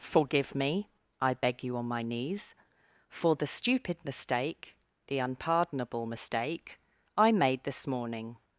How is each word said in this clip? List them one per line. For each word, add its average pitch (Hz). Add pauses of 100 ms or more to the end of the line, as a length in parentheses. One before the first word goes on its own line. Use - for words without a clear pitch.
Forgive 143
me, 147 (320)
I 131
beg 127
you 123
on 120
my 120
knees, 123 (540)
for 165
the 147
stupid 240
mistake, - (280)
the 139
unpardonable 127
mistake 120 (380)
I 220
made 131
this -
morning. 117 (180)